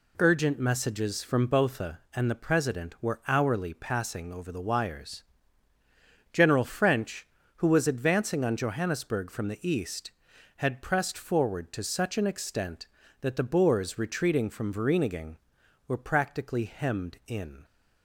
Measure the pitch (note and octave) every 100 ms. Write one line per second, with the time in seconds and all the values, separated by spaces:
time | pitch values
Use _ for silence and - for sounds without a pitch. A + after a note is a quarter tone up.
0 | _ - E3+ E3 D3 C#3 B2+ B2 B2+ G#2
1 | G#2+ G2 - B2 B2 C#3 C3+ B2+ F2+ D#2+
2 | _ - A#2+ A2+ - E3 C3+ F2+ E2+ -
3 | A2+ A2+ - C3+ C#3+ A2 F2+ E2 - A#2+
4 | A2+ F#2 E2+ F2 F2+ F2+ F#2+ A#2+ G#2+ C#2+
5 | - - _ _ _ _ _ _ _ _
6 | _ _ _ - E3 C#3 A#2 - G#3 B2
7 | A2 - - _ _ _ E3 D#3+ C#3+ B2+
8 | D3 F#3+ G3+ D#3 B2 A2+ A#2 A#2 F3+ C#3+
9 | - G#2 F2+ - G#2 G#2 F3 C#3 E2+ -
10 | - _ _ - - - C#3 B2+ - F#3
11 | F3+ - - E3+ B2+ F#2 E2 - G2+ -
12 | F3+ - G2+ - - A2 F#2 D#2+ - _
13 | - _ C3+ B2+ B2+ F3 F#3 A2 F#2 -
14 | A2 - F3 D#3 G#2+ - G#2+ G2+ A#2+ F3
15 | B2+ E2+ D#2 D#2 _ _ _ _ - B2+
16 | - D#3 C#3 - B2+ B2 G#2+ - D3 G2+
17 | F2 - - A2+ D#2+ C#2 - _ _ _